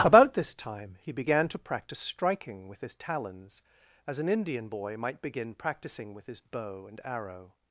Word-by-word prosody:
About 255 +6 +13
this 180 -6 0
time 105 -4 -9
he - - -7
began 150 +4 +4
to - - -6
practice - - -6
striking 125 - -1
with 100 +1 -17
his - - -8
talons, 95 +1 -6 0.5
as 145 -1 -4
an 155 +4 0
Indian 165 - 0
boy 105 0 -6
might 120 +3 -4
begin 115 -6 -5
practicing 105 +1 -6
with 105 - -16
his 125 -3 -12
bow 100 -5 -9
and 105 +1 -16
arrow. 95 -8 -7
115 Hz, 180 wpm, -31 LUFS, 100-150 Hz, 0.5 s, About